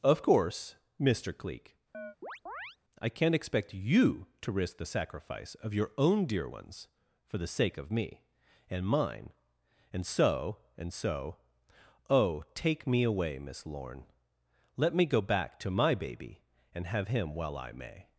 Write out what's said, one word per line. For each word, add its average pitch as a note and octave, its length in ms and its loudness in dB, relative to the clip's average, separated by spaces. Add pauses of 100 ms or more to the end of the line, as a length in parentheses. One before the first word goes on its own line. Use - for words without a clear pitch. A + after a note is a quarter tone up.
Of C#3+ 200 6
course, G2 540 4 (220)
Mister A#2+ 360 2
Cleek, - 420 -10 (1200)
I A#2 100 -4
can't E3 260 2
expect - 380 -2
you G#2+ 520 2 (160)
to - 100 -6
risk F#2+ 260 0
the E2 80 -8
sacrifice - 720 -8
of G#2 200 -6
your G#2+ 200 2
own F#3 300 2
dear F#2 240 -2
ones A1+ 400 -14 (380)
for - 120 -8
the E2+ 120 -2
sake - 280 -2
of C#2+ 140 -10
me A2+ 320 -4 (480)
and F#2 160 -4
mine, G2 460 -2 (600)
and F2+ 140 -4
so F2+ 520 2 (180)
and E2+ 160 -6
so D2+ 440 -4 (720)
Oh, F#2 340 4 (100)
take - 340 -2
me B2 160 4
away, F2+ 360 0
Miss C2+ 260 -12
Lorne! C2+ 400 -8 (720)
Let D#3 180 2
me F3+ 100 6
go C3 160 4
back G2 400 -2
to F#2+ 100 -2
my B2+ 240 4
baby C2+ 480 -8 (300)
and F2 140 -4
have F#2+ 220 -2
him F#2 260 0
while D2+ 220 -4
I B1 160 -10
may." A#1+ 360 -14 (100)